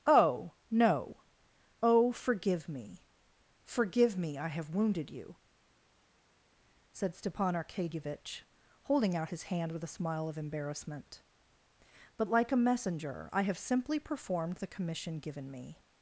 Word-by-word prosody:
"Oh, 305 - +7 0.2
no! 225 0 +4 0.7
Oh, 230 +1 +8
forgive 200 -8 0
me, 130 -10 -10 0.6
forgive 235 -1 +3
me 165 -5 -3
I 145 +4 -4
have 160 0 -6
wounded 200 -6 +1
you," - - -12 1.6
said 190 -3 -3
Stepan 190 -2 -1
Arkadyevitch, 165 -3 -5 0.4
holding 270 - +3
out 160 -1 -3
his 170 -2 -7
hand 170 -3 -2
with 165 0 -6
a 160 - -8
smile 160 -2 -3
of 160 0 -6
embarrassment; 150 -1 -7 0.9
"but 220 - +1
like 235 +2 +4
a 245 -2 +5
messenger 180 - -1
I 195 - +2
have 195 -3 -1
simply 260 +4 0
performed 180 - -3
the 195 - -6
commission 165 -4 -5
given 140 -2 -9
me." 125 -1 -13
175 Hz, 130 wpm, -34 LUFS, 160-225 Hz, 1.6 s, Oh